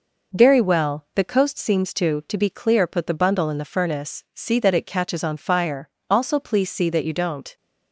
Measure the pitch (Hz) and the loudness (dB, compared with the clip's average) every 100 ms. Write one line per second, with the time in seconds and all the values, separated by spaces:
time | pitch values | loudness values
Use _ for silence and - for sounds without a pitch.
0 | _ _ _ 175 254 269 185 170 151 147 | _ _ _ 4 6 6 4 2 0 -4
1 | _ - 190 254 285 - - 190 185 - | _ -4 0 2 0 -2 -2 0 0 -2
2 | 170 151 - 190 196 - 226 226 175 180 | -2 -2 -4 -2 -2 -2 0 2 2 -2
3 | 160 160 185 190 156 147 147 190 175 147 | -4 0 2 2 -2 -4 -4 -4 -2 -4
4 | 147 - _ - - 240 208 180 - 185 | -6 -12 _ -18 -2 2 2 0 -2 -6
5 | 180 165 165 151 - 180 170 139 - _ | -4 -4 -4 -4 -2 -2 -2 -6 -12 _
6 | _ 214 254 294 - 208 190 - 170 160 | _ -2 0 -4 0 -2 -2 -2 0 0
7 | 160 156 175 143 - - _ _ _ | -2 -2 -4 -6 -12 -20 _ _ _